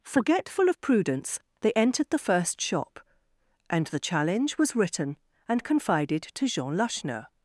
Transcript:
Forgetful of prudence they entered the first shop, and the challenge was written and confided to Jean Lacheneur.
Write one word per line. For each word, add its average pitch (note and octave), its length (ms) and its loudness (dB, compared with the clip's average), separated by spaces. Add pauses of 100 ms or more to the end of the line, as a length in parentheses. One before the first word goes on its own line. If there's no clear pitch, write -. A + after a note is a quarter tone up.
Forgetful F#4 640 2
of F4+ 140 0
prudence E3 580 0 (220)
they G#3+ 120 2
entered B3 360 2
the D#4 80 0
first F3+ 440 0
shop, - 400 -4 (680)
and E3 180 0
the D3 120 -4
challenge F3+ 580 0
was D4+ 180 0
written D#3+ 400 -2 (320)
and A#3+ 160 0
confided D#3 580 0
to - 260 -4
Jean C#3+ 280 -2
Lacheneur. E3+ 520 -4 (160)